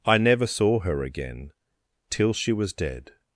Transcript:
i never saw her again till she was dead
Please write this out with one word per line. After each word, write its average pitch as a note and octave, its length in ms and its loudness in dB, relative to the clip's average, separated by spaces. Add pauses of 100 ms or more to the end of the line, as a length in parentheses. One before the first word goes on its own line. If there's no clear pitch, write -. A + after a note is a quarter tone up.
i A2 140 4
never A#2+ 300 4
saw A2 320 2
her D#2+ 240 -2
again C2+ 480 -10 (580)
till G#2+ 240 0
she - 180 -2
was G#2 220 -2
dead C2 380 -8 (240)